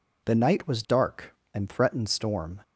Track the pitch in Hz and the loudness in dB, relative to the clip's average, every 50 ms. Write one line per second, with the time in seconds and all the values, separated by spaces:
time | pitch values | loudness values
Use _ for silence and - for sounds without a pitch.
0 | _ _ _ _ _ 113 117 113 117 139 196 - - - 127 110 110 - 123 127 | _ _ _ _ _ 2 2 4 4 4 2 2 0 -4 -4 -4 0 2 2 2
1 | 117 - - - - - _ _ _ _ - 107 101 92 - - 127 127 - 127 | 2 0 -2 -12 -20 -20 _ _ _ _ -6 -6 -6 -6 0 2 2 2 2 -2
2 | 110 101 - - - 110 104 92 80 82 90 101 - _ _ | -4 -4 -4 -4 -2 -4 -4 -4 -6 -8 -10 -14 -16 _ _